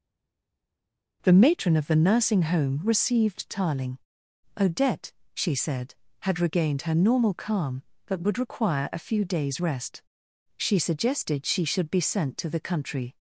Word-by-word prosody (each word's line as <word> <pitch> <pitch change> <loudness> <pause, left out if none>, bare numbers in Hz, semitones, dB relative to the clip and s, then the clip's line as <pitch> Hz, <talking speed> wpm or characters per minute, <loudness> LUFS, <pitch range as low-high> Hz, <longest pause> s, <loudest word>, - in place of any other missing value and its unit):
The 180 - +6
matron 195 - +6
of 150 -1 -1
the 160 - +2
nursing 205 +5 +4
home 150 -4 0
received 225 -1 +2
Tarling. 135 -9 -3 0.6
Odette, 200 +8 0 0.2
she 165 -6 -1
said, 130 -2 -3 0.3
had 190 -3 -1
regained 160 -5 0
her 165 -1 -1
normal 215 +3 +3
calm, 155 -13 -3 0.2
but 190 -3 -3
would 205 +4 -1
require 200 - -1
a - - -5
few 210 +5 -2
days' 155 -6 -3
rest. 150 -8 -4 0.5
She 200 - +1
suggested 165 - -1
she 180 - +1
should 160 +1 -1
be 185 - +1
sent 155 - -1
to 165 - -4
the 165 - -3
country. 140 -7 -5
170 Hz, 145 wpm, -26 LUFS, 145-200 Hz, 0.6 s, The